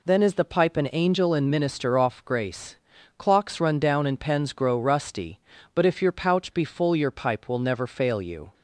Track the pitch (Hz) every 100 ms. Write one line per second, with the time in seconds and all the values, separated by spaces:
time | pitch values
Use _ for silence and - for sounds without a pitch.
0 | 170 190 208 185 165 180 165 165 143 160
1 | 175 185 175 156 139 147 143 - 123 127
2 | 127 - - 123 101 - - - _ -
3 | - _ 208 196 208 - 165 151 147 143
4 | 143 135 151 147 143 - 127 123 127 143
5 | - - 85 90 _ - - - 175 -
6 | 185 - 185 185 - - 156 - 175 165
7 | 143 - 127 110 - 123 123 123 123 -
8 | 127 110 90 82 76 _